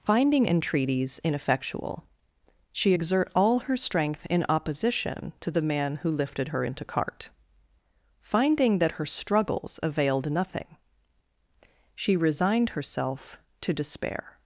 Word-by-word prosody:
Finding 255 +4 +4
entreaties 135 -6 +1
ineffectual, 145 -3 -2 0.7
she 195 -4 +3
exert 180 +1 +2
all 225 +7 +5
her 260 0 -1
strength 155 - -1
in 175 -1 +2
opposition 160 +4 -1
to 170 - -4
the 165 -1 +1
man 145 -1 -1
who 165 +1 -2
lifted 140 -3 -2
her - - -2
into 140 +5 -6
cart. - - -4 0.9
"Finding 250 -2 +3
that 165 -2 +2
her 155 - -5
struggles 210 +7 0
availed 145 -2 0
nothing, 185 +4 -4 1.2
she 200 - +1
resigned 185 +8 +2
herself 135 -2 -4 0.2
to - - -1
despair. - - -5
165 Hz, 120 wpm, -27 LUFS, 145-210 Hz, 1.2 s, all